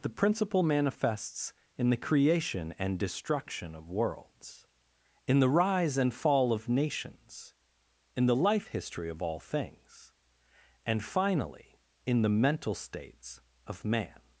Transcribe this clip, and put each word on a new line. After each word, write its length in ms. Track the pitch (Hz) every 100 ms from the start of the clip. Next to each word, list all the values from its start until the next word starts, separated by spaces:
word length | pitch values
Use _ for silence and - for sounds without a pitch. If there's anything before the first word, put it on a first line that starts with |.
The 80 | -
Principle 540 | - 208 208 208 185
manifests 880 | 165 147 143 - 123 107 - - - _ _ -
in 140 | 123
the 60 | 123
creation 760 | - 147 143 170 165 95 80 -
and 180 | 95 92
destruction 760 | 95 - - 147 - - 82
of 120 | 80 80
worlds; 800 | 92 113 80 - _ - - _ _ _ _ _ _ -
in 120 | 139
the 100 | 131
rise 460 | 156 190 190 170
and 160 | 131 127
fall 420 | - 151 139 123
of 140 | 110 117
nations; 880 | 123 151 - 127 - _ - - _ _ _ _ _ _
in 100 | -
the 100 | 123
life 340 | 123 185 220 -
history 400 | 104 - - 82
of 120 | 82
all 180 | 87 80
things; 760 | - 147 101 - _ - - _ _ _ _ _ _ _ -
and 160 | 110
finally 760 | 107 185 196 175 78 - - _ _ _ -
in 160 | 123
the 60 | 107
mental 440 | 104 131 156 113
states 680 | 98 - 80 69 - - - _ _ -
of 180 | 98
Man. 360 | 104 113 95 - _ _